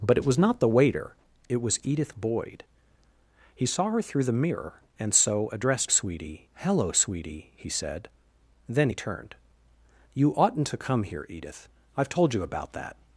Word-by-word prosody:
But 120 +3 +3
it - - +1
was 135 -2 +3
not 225 +8 +4
the - - +4
waiter. 125 +2 +3 0.3
It 120 -1 -1
was 115 -3 +1
Edith 140 -4 -3
Boyd. 110 +2 -5 0.9
He 125 - -3
saw 180 +10 0
her 230 +1 0
through 170 -10 -2
the 125 - -1
mirror, 145 +8 -3 0.2
and 110 -1 -5
so 105 0 +6
addressed 125 +2 0
sweetie. 80 -5 0
"Hello, 190 0 -1
sweetie," 80 -5 0
he - - -13
said. - - -5 0.6
Then 145 +3 +2
he 115 - -1
turned. - - -9 0.8
"You 145 +2 +3
oughtn't 155 -3 +3
to - - -5
come 130 -5 -2
here, 95 - -10
Edith. 80 -1 -15 0.3
I've 140 0 -1
told 170 -7 +2
you 105 - -1
about 85 - -8
that." - - -11
125 Hz, 175 wpm, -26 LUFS, 105-150 Hz, 0.9 s, so